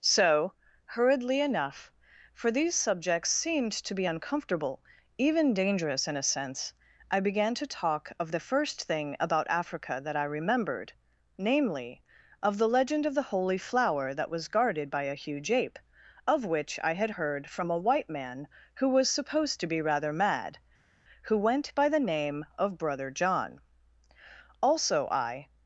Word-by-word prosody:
So, 150 +5 +6 0.3
hurriedly 260 +2 +3
enough, 210 - -2 0.4
for 235 - 0
these 300 +8 +1
subjects 175 - +2
seemed 295 -9 +2
to 205 - -4
be 190 -2 -1
uncomfortable, 180 - -3 0.4
even 300 +1 +4
dangerous 190 - +1
in 150 - -3
a 140 - -4
sense, 135 -1 -1 0.4
I 195 - +3
began 210 +3 +1
to 295 - -3
talk 160 - -2
of 170 -1 -5
the 170 - -1
first 275 - -1
thing 150 -4 -3
about 165 -2 +1
Africa 170 -6 -2
that 150 -1 -4
I 145 - +1
remembered, 165 +12 -1 0.4
namely, 195 - 0 0.4
of 205 0 +2
the 225 0 +4
legend 265 +5 +2
of 300 -2 -2
the 290 -2 +1
Holy 185 -3 0
Flower 185 - +1
that - - -3
was 165 -1 -4
guarded 200 - +1
by 140 0 -2
a 140 0 -4
huge 145 +2 -7
ape, 250 +2 +1 0.5
of 305 -6 +3
which 155 -5 -2
I 160 - +2
had 220 +5 0
heard 150 -6 -4
from 180 -2 -4
a 170 0 -1
white 265 - +2
man 135 -1 -8 0.3
who 270 0 +2
was 265 -1 +5
supposed 295 0 0
to 175 - -1
be 165 -1 -1
rather 150 -1 0
mad, 200 +6 0 0.6
who 220 - +2
went 240 +7 +1
by 285 0 +4
the 310 0 +3
name 150 - -1
of 195 -1 0
Brother 140 -5 -3
John. 150 - 0 1.0
Also - - +3
I - - -2
185 Hz, 160 wpm, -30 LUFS, 150-250 Hz, 1.0 s, So